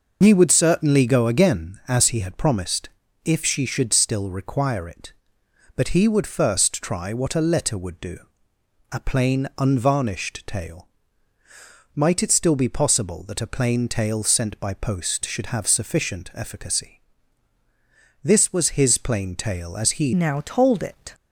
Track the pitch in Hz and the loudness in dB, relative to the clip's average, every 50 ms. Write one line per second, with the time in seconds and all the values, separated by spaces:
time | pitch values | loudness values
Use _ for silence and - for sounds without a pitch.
0 | _ _ _ _ 180 214 214 180 180 - - - 165 160 170 - - 147 143 143 | _ _ _ _ 8 8 10 8 6 6 6 4 4 4 2 4 4 4 6 6
1 | 131 117 135 123 117 117 120 139 190 185 127 85 80 85 92 - _ - 127 123 | 6 6 4 4 4 2 4 4 4 4 4 0 -4 -10 -14 -16 _ -2 2 2
2 | - - - 113 95 92 - - - 156 127 98 87 - - - - - _ _ | 2 2 0 -2 -6 -6 -6 -2 0 0 0 0 -2 -4 -6 -8 -8 -12 _ _
3 | _ _ _ _ _ 165 160 156 - - - - 135 - - - 131 107 - - | _ _ _ _ _ -2 -2 0 0 -4 -2 -2 -4 -4 -2 -2 0 2 2 2
4 | - - 117 101 98 98 90 95 - - - 139 139 139 120 95 85 82 - - | 2 2 -2 -4 -4 -4 -8 -8 -10 -6 -4 -2 -2 -2 -2 -4 -6 -10 -14 -18
5 | - - _ _ _ _ _ _ _ _ _ _ _ - _ - 127 - - 170 | -20 -20 _ _ _ _ _ _ _ _ _ _ _ -12 _ -2 0 2 4 4
6 | 208 226 214 214 147 - - - 160 117 98 90 - - - - - - 104 87 | 4 4 2 0 -2 -2 -2 0 0 0 2 0 0 0 -2 -6 -8 -8 -8 -6
7 | 87 98 110 123 131 127 - 165 160 165 165 151 - - 113 95 87 92 85 _ | -6 -6 -4 -4 -4 -2 -2 0 0 2 0 0 0 -2 -6 -4 -6 -8 -10 _
8 | - 90 85 - - _ _ _ _ _ _ _ _ _ _ _ _ _ - 127 | -10 -12 -12 -12 -16 _ _ _ _ _ _ _ _ _ _ _ _ _ -10 -4
9 | _ - - 131 127 131 131 135 135 - _ - 135 135 139 123 107 139 139 143 | _ 0 0 2 2 2 0 0 -2 -6 _ 0 2 2 2 4 2 2 2 2
10 | 131 107 95 - - - _ - _ - 104 101 82 80 82 90 - _ _ _ | -2 -4 -4 -6 -8 -10 _ -12 _ -8 -8 -8 -8 -8 -14 -18 -20 _ _ _
11 | _ _ _ _ _ _ _ _ _ _ - - - - - _ _ _ _ 147 | _ _ _ _ _ _ _ _ _ _ -20 -20 -20 -20 -20 _ _ _ _ 0
12 | 147 165 180 - 220 - - - - 175 151 131 131 113 - - 147 131 - - | 2 2 2 0 0 0 0 2 2 2 2 2 0 -2 0 0 0 2 2 0
13 | 104 87 85 87 90 98 101 - 117 - - - 127 120 120 120 123 113 - 123 | -2 -4 -8 -12 -12 -10 -8 -8 -8 -8 -4 -2 0 0 0 0 -2 -2 -2 -2
14 | 110 107 110 110 104 - - - 117 104 - _ - 101 95 - - - 101 87 | -2 0 -2 -2 0 0 0 0 0 -4 -6 _ -6 -6 -6 -4 -4 -4 -4 -4
15 | - - - - - - - - - - - 113 98 - - - 110 - - - | -4 -6 -6 -6 -6 -6 -6 -8 -6 -6 -6 -4 0 0 -2 -2 -2 -2 -2 -2
16 | - - 101 87 85 - - 107 110 - - - - - - - - - _ _ | -2 -2 -8 -10 -12 -12 -10 -10 -10 -10 -10 -14 -8 -6 -6 -6 -6 -8 _ _
17 | _ _ _ _ _ _ _ _ _ _ _ _ _ _ _ _ _ _ _ _ | _ _ _ _ _ _ _ _ _ _ _ _ _ _ _ _ _ _ _ _
18 | _ _ _ _ - 139 208 208 - - - 180 151 - - - 139 123 - - | _ _ _ _ 2 2 4 4 4 2 0 -2 -2 0 2 2 4 4 2 0
19 | - - 120 101 98 92 90 - - 117 92 87 85 85 92 104 113 - - - | 0 -2 -2 -2 -4 -6 -8 -6 -6 -6 -6 -6 -8 -10 -8 -2 -2 -2 0 0
20 | 156 131 185 180 170 156 139 143 - - - - 262 269 240 160 - - - _ | -2 0 0 0 0 0 -2 -4 -8 -4 0 2 4 4 2 0 -4 -10 -10 _
21 | _ - - _ _ _ | _ -20 -20 _ _ _